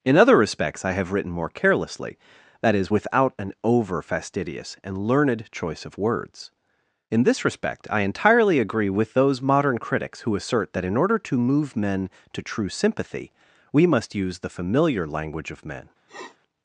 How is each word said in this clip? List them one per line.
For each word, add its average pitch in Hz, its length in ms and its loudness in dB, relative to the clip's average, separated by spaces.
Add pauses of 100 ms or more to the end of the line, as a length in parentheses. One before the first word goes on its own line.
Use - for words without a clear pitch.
In 135 140 4
other 233 180 8
respects 98 480 0
I 92 100 -2
have 92 180 -2
written 95 200 -2
more 85 180 -6
carelessly, 95 680 -2 (440)
that 113 120 4
is, 98 180 0
without 123 480 2
an 98 160 -8 (120)
over 104 360 2
fastidious - 800 -6
and 98 160 -8
learned 117 540 2
choice - 340 -8
of 78 120 -14
words. 95 540 -4 (600)
In 117 140 4
this 240 180 2
respect - 480 -4
I 104 100 0
entirely 196 600 4
agree 104 280 0
with 104 240 0
those 135 280 2
modern 139 360 2
critics - 440 -6
who 104 160 -2
assert 98 360 -2
that 90 120 -4
in 95 100 -2
order 196 240 0
to - 180 -4
move 135 380 0
men 98 340 -2 (240)
to - 80 -8
true - 280 -6
sympathy - 640 -4 (400)
we 160 140 6
must 127 280 0
use 92 240 -4
the 90 100 -8
familiar 107 560 -2
language 78 460 -8
of 76 140 -16
men.' 69 240 -12 (760)